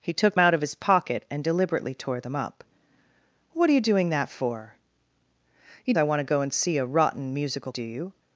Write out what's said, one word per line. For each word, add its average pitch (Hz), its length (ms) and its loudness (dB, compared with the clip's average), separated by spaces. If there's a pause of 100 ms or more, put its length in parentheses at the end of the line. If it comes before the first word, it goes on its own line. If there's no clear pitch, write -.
He 170 120 -6
took 196 260 2
out 175 160 6
of 151 60 0
his 147 140 -4
pocket 170 560 0
and 147 120 -4
deliberately 165 520 -2
tore 123 260 -6
them 131 160 -8
up. - 260 -8 (880)
"What 330 180 2
are - 20 6
you 269 80 4
doing 196 300 2
that 143 180 -2
for?" 113 460 -6 (1080)
"You 240 100 0
I 156 80 4
want 151 160 2
to 143 60 -2
go 143 160 0
and 139 120 -4
see 165 240 -2
a 131 80 0
rotten 139 480 0
musical 139 400 -6
do 123 100 -8
you? 123 300 -8 (240)